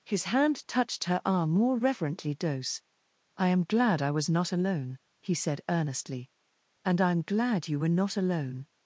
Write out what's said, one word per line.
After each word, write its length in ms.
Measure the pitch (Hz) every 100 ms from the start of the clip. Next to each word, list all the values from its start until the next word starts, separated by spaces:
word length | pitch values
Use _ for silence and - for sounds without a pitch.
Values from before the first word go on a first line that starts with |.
His 220 | - 202
hand 420 | 180 240 302 285 -
touched 380 | 247 247 -
her 160 | - 180
arm 260 | - 143 156
more 260 | 175 247 247
reverently 560 | 254 269 151 156 151
dose." 480 | 147 170 131 127 - _ _ _ _ _ -
I 100 | 180
am 160 | 185
glad 380 | 170 220 247 156
I 100 | 143
was 180 | 147 147
not 220 | 165 180
alone," 480 | 180 185 170 127 131 _ _
he 140 | -
said 280 | 170 - 143 -
earnestly. 600 | 170 151 127 - 127 127 _ _ _ _ _
"And 160 | 190 175
I'm 220 | 180 170
glad 460 | 160 208 247 202 -
you 120 | 147
were 100 | 160
not 280 | 170 196 202
alone." 480 | 185 170 135 131 139 _